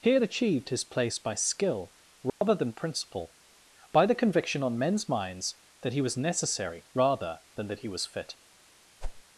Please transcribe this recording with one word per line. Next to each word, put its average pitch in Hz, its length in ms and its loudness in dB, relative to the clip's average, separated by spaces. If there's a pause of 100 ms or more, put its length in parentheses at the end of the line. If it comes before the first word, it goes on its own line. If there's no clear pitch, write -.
He 226 100 6
had 262 120 6
achieved 202 460 2
his 123 140 -2
place - 360 -2
by 107 160 -4
skill, 117 580 -2 (300)
rather 202 320 2
than 131 180 -2
principle, - 640 -6 (560)
by 165 160 6
the 233 80 4
conviction 165 480 2
on 120 140 0
men's 175 300 0
minds 92 520 -4 (220)
that 123 120 -2
he 139 80 0
was 127 160 0
necessary 123 760 -2
rather 127 460 2 (160)
than 104 120 -6
that 104 120 -6
he - 80 -8
was 92 180 -4
fit. - 320 -10 (1000)